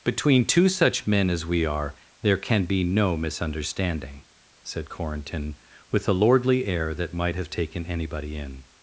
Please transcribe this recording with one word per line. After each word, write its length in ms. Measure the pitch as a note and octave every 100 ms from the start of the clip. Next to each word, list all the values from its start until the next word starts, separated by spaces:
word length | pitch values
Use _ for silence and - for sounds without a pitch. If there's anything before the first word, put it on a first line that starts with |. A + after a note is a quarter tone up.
"Between 420 | - - D3+ B2+
two 220 | A#2+ - F#3
such 380 | F#3 D3 -
men 240 | - G#2 F#2
as 160 | F2
we 180 | E2 E2+
are 300 | D#2+ D2+ D2 - _ _
there 140 | G#2+ F#2+
can 280 | - A2
be 180 | F2 F#2+
no 320 | F2+ G2 G2+
misunderstanding," 1080 | D#2+ D#2+ - D#2+ D#2 D2+ - F#2 D#2+ C#2 C#2 _ _ _ _
said 260 | - E2 D2+
Corentin, 680 | - D#2+ D2+ D2 D#2+ D2+ D2 _ - _
with 160 | G#2+ -
a 60 |
lordly 540 | F#2 A2 B2+ B2 B2+ G#2
air 280 | F2 D#2+
that 180 | D#2 E2+
might 220 | F2 F2
have 160 | E2+ E2+
taken 340 | - E2 F2+
anybody 520 | E2+ E2+ D#2+ D2+ D2 D2+
in. 260 | C#2+ C2+ C#2+ _